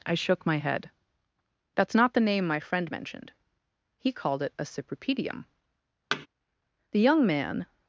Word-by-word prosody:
I 170 - +1
shook 185 +2 +1
my 160 -2 +3
head. 145 -1 -3 0.9
"That's 195 +3 +2
not 240 +2 +7
the 240 -4 +4
name 200 -3 +2
my 150 -1 +1
friend 175 +2 -3
mentioned. - - -10 0.6
He 260 -1 -1
called 140 - -2
it 140 - -3
a - - -4
Cypripedium." 140 - -5 1.5
The 210 - +3
young 280 +1 +7
man 145 -6 -1
180 Hz, 145 wpm, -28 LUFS, 150-230 Hz, 1.5 s, not